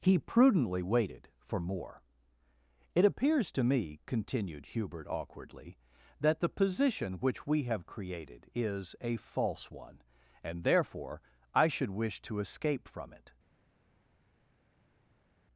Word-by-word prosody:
He 185 0 +6
prudently 175 - +5
waited 105 +3 0
for - - -4
more." 90 +1 -6 0.9
It 180 +4 +7
appears 260 - +3
to 130 - 0
me," 115 - +1
continued 100 - -3
Hubert 90 -9 -5
awkwardly," - - -8 0.4
that 155 +2 +3
the 170 - +2
position 195 - +1
which 130 0 -1
we 150 0 +2
have 115 -8 -2
created 85 - -10
is 100 -6 -2
a 120 -1 -1
false - - -3
one. - - -16 0.4
And 85 0 -7
therefore - - +1 0.3
I 155 - +7
should 145 - -1
wish 110 +2 -3
to 105 -4 -5
escape 140 +8 -2
from - - -11
it." - - -23
115 Hz, 125 wpm, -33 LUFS, 95-155 Hz, 0.9 s, It